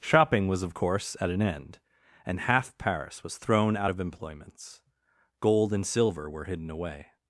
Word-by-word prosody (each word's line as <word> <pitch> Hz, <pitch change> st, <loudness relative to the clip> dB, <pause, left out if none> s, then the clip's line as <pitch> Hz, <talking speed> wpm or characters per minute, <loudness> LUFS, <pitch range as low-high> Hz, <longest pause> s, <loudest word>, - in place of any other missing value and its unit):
Shopping 125 Hz, -11 st, +6 dB
was 95 Hz, -1 st, -1 dB
of 90 Hz, -2 st, -6 dB
course 90 Hz, +4 st, -1 dB
at 95 Hz, -2 st, 0 dB
an 90 Hz, +4 st, -1 dB
end, 75 Hz, -10 st, -3 dB, 0.5 s
and 90 Hz, 0 st, -4 dB
half 130 Hz, 0 st, +2 dB
Paris 85 Hz, -10 st, -4 dB
was -, -, -9 dB
thrown 110 Hz, -1 st, +3 dB
out 100 Hz, -1 st, +1 dB
of 95 Hz, 0 st, -3 dB
employments. 80 Hz, -4 st, -11 dB, 0.6 s
Gold 110 Hz, 0 st, +4 dB
and 100 Hz, -2 st, 0 dB
silver 85 Hz, -10 st, +1 dB
were 75 Hz, 0 st, -9 dB
hidden 80 Hz, -4 st, -7 dB
away. 80 Hz, -2 st, -8 dB
95 Hz, 175 wpm, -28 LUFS, 80-110 Hz, 0.6 s, Shopping